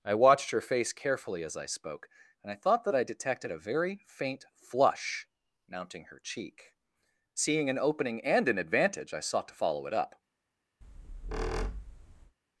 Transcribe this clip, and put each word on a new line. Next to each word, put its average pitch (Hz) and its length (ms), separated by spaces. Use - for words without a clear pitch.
I 104 120
watched 131 340
her 117 120
face 123 320
carefully 117 500
as 78 120
I 73 120
spoke, - 420
and 101 100
I 104 40
thought 233 300
that 202 100
I 127 80
detected 113 480
a 85 60
very 160 500
faint 135 380
flush - 720
mounting 90 380
her 67 140
cheek. - 560
Seeing 151 340
an 131 80
opening 131 480
and 190 220
an 110 100
advantage, 113 560
I 78 60
sought 98 300
to - 40
follow 73 360
it 85 60
up. 98 220